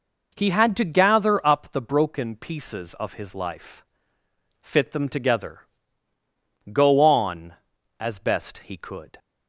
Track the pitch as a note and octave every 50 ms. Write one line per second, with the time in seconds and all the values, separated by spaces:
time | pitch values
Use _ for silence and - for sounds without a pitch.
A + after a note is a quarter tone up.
0 | _ _ _ _ _ _ _ - G3+ G3+ E3+ G3+ A3+ A#3 G3 - A3 E3 D3 F#3
1 | F#3 G3+ A3 A3 F#3 G#3+ G#3 F#3+ - D3 D3 - - - - C#3 A#2 - C#3 D3
2 | D#3 D#3 - - B2 A2+ A2 G#2+ - - E3 D3+ - - A2+ G2 F2 E2+ - -
3 | G#2+ G#2 - - G#2 F#2 - F#2+ F#2 F2 E2 D#2+ - - - - _ _ _ _
4 | _ _ _ _ _ _ _ _ _ _ _ _ _ - - D3+ C3+ _ - D3+
5 | C#3+ C3+ - C#3+ A#2+ B2+ A#2+ G#2+ F#2+ D#2+ D#2 - _ _ _ _ _ _ _ _
6 | _ _ _ _ _ _ _ _ _ _ _ _ _ G2+ G#2 C#3 C#3+ C#3+ C#3 C#3
7 | D3+ D#3 C#3+ B2 G#2+ F#2 F2 E2 E2 E2+ - _ _ _ _ _ _ _ _ _
8 | A2 A#2 A2 - - - G#2 F2 - - - - - - G2 F2+ - - G2 F2
9 | D#2 - - - _ _ _ _ _